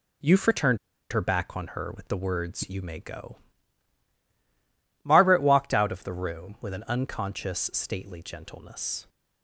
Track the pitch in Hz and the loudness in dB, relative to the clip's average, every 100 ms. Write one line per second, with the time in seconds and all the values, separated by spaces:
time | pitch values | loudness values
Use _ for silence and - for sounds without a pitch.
0 | _ _ 143 190 - 220 139 117 _ _ | _ _ 4 6 6 4 2 2 _ _
1 | _ 113 95 92 - 92 87 - 85 98 | _ -2 0 0 -2 -8 -6 -6 -8 -10
2 | - 95 95 90 87 - - 98 92 80 | -6 -4 -2 -2 -4 -6 -6 -6 -6 -8
3 | - 82 - - _ _ _ _ _ _ | -10 -12 -12 -16 _ _ _ _ _ _
4 | _ _ _ _ _ _ _ _ _ _ | _ _ _ _ _ _ _ _ _ _
5 | 147 160 185 180 143 139 - 113 104 98 | 6 6 8 6 6 4 4 2 2 -2
6 | - 90 90 82 92 107 107 95 110 123 | -6 -4 -4 -6 -12 -10 -8 -8 -2 -2
7 | 117 - 98 98 95 87 - - - 95 | -2 -2 -4 -4 -6 -4 -4 -6 -4 -6
8 | 92 85 82 80 82 - - - - - | -6 -12 -10 -12 -12 -14 -14 -10 -8 -8
9 | - _ _ _ | -12 _ _ _